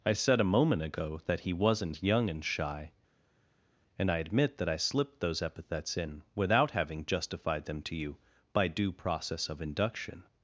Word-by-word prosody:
I 110 - +4
said 125 +4 +4
a - - +5
moment 105 - +5
ago 80 0 -5
that 90 -1 0
he 90 - -2
wasn't 95 -5 +1
young 110 +3 +4
and 80 -3 -6
shy; 75 0 -3 1.1
and 95 0 +2
I 85 - +2
admit 115 - +2
that 90 - -2
I 80 -1 0
slipped 140 - 0
those 85 -1 -1
epithets 80 +2 -4
in 75 -4 -5
without - - +5
having 80 -1 -2
justified - - -2
them 75 0 -6
to - - -6
you 75 -3 -5 0.4
by 100 -4 +4
due 100 +4 0
process 80 -2 -3
of 80 - -8
induction. 75 -2 -3
85 Hz, 180 wpm, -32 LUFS, 80-105 Hz, 1.1 s, a